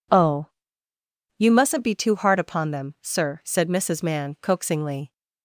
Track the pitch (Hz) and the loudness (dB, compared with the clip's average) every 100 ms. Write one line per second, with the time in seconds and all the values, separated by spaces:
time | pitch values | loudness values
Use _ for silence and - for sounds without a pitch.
0 | _ 190 160 147 151 _ _ _ _ _ | _ 4 4 0 -8 _ _ _ _ _
1 | _ _ _ _ 220 233 269 311 233 208 | _ _ _ _ 4 6 4 0 -4 -2
2 | 226 208 202 190 165 170 156 143 135 - | -2 0 2 2 0 -4 -4 -6 -10 -14
3 | - - 147 147 - - 170 180 - 160 | -8 -4 -4 -6 -4 -2 0 -2 -2 -4
4 | 170 151 143 147 - 185 - 156 151 139 | -2 -4 -6 -8 -2 -2 -2 -4 -4 -6
5 | 143 _ _ _ | -10 _ _ _